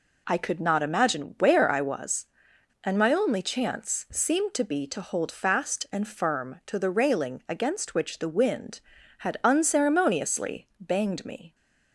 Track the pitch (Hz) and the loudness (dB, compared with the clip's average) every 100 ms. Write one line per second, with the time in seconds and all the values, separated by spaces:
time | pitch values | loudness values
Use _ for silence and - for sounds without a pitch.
0 | _ _ - 170 - 165 165 156 147 175 | _ _ -2 -2 -2 -2 2 2 2 2
1 | 254 151 - - 220 330 - 139 139 131 | 2 0 -8 4 6 6 4 2 -2 -4
2 | - - - _ _ _ _ _ 196 196 | -6 -6 -8 _ _ _ _ _ -2 2
3 | 220 330 415 196 - 254 220 127 - - | 4 4 2 0 -2 -4 -2 -4 -6 -8
4 | - - - 339 415 - 214 143 139 - | -6 -4 0 0 0 -2 -2 -2 -4 -8
5 | 175 180 160 - 190 190 - - - 196 | -4 -2 -2 -2 0 0 -2 -8 -6 -6
6 | 214 - 165 143 127 147 - 202 190 185 | -6 -2 -2 0 -6 -14 -8 -2 0 2
7 | 285 208 131 135 - - 247 403 - 170 | 2 2 -2 -6 -8 -4 -4 -4 -4 -4
8 | 156 - 165 160 247 147 - - _ - | -4 -6 -4 2 0 0 -10 -18 _ -20
9 | - _ 190 - 233 285 320 294 294 320 | -20 _ -6 0 4 4 4 4 4 4
10 | 359 170 - - - - _ _ 180 185 | 4 2 -2 -4 -4 -8 _ _ -4 -2
11 | 208 170 - - 170 _ _ _ _ | 0 -4 -8 -14 -16 _ _ _ _